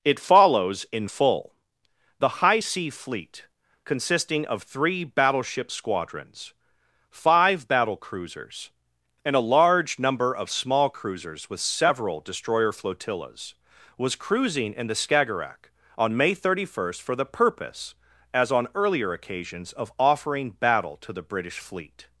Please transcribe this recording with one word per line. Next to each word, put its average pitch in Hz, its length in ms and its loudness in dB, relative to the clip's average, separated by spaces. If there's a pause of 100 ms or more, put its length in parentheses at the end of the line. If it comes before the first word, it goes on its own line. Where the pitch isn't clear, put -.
It 139 160 4
follows 123 720 6
in 107 180 -4
full: - 480 0 (680)
The 135 80 2 (100)
High 208 220 4
Sea 175 320 -4
Fleet, - 560 -10 (400)
consisting 156 580 0
of 104 180 -4
three 170 420 -2
battleship 135 640 0
squadrons, - 840 -6 (560)
five 170 580 2
battle 117 300 2
cruisers, - 720 -12 (560)
and 143 100 0
a 120 120 4
large 165 520 4
number 127 380 0
of - 140 -6
small 135 400 2
cruisers, 85 580 -10
with 95 120 -10
several 113 600 0
destroyer 110 520 -2
flotillas, 90 840 -8 (420)
was 127 200 -2
cruising 156 580 -2
in 120 120 -6
the 110 80 -4
Skagerrak 110 760 -2 (260)
on 113 180 0
May 151 200 2
thirty 185 360 -4
first 87 300 -6
for 127 160 -6
the 135 80 -4
purpose, - 680 -2 (400)
as 127 180 2
on 120 220 2
earlier 165 400 0
occasions, 87 580 -10
of 123 260 -8
offering 139 520 0
battle 101 480 0
to - 140 -14
the 90 100 -8
British 87 360 -8
fleet. - 500 -14 (120)